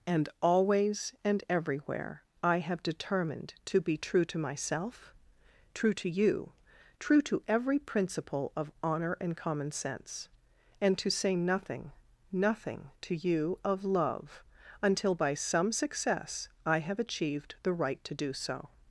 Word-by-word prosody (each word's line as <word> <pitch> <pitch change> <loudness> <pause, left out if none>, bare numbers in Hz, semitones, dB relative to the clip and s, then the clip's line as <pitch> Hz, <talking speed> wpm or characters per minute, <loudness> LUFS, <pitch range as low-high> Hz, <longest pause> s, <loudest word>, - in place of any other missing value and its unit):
And 165 -4 +2
always 200 +6 +4
and 205 -1 +2
everywhere 150 -5 -2 0.2
I 175 0 +5
have 175 0 -3
determined 165 -1 -2
to 190 - +3
be 165 -4 0
true 175 +2 +3
to 170 - -6
myself, 155 - -4 0.6
true 220 -2 +3
to 185 - -3
you, 200 +5 +2 0.5
true 295 -1 +7
to - - -1
every 245 +6 +3
principle 185 - -2
of 155 -1 -4
honor 165 +2 0
and 170 -3 -3
common 150 -4 -3
sense, 145 - -6 0.5
and 195 -2 +4
to 200 - 0
say 195 0 +3
nothing 180 -3 -1 0.4
nothing 195 -6 0
to - - -4
you 170 0 0
of 195 0 0
love 175 -6 0 0.4
until 195 -1 +4
by 155 -5 +1
some 170 +6 +2
success 295 +6 -1 0.2
I 160 0 +4
have 195 +6 -4
achieved 155 -10 -3
the 185 - +2
right 160 -6 -1
to 150 - -6
do 145 -2 -2
so. 130 - -5
175 Hz, 145 wpm, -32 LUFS, 155-200 Hz, 0.6 s, true